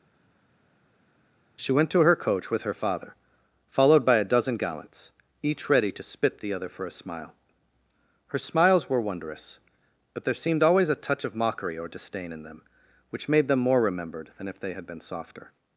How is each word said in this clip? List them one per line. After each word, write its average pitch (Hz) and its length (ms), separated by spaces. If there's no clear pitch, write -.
She - 140
went 156 180
to 185 80
her 165 160
coach 101 340
with 110 120
her 104 120
father - 420
followed 135 380
by 123 100
a 107 100
dozen 120 300
gallants, 82 560
each 147 260
ready 117 220
to - 100
spit - 380
the 101 140
other 90 160
for - 160
a - 160
smile. 82 320
Her - 100
smiles 170 520
were 127 120
wondrous, 85 580
but - 100
there 131 100
seemed 160 300
always 175 240
a 151 80
touch - 300
of 101 100
mockery 107 420
or 82 120
disdain 87 440
in 78 120
them 78 180
which - 180
made 147 200
them 135 100
more 127 240
remembered 85 560
than 98 80
if 95 140
they 95 140
had 87 120
been 80 140
softer. - 520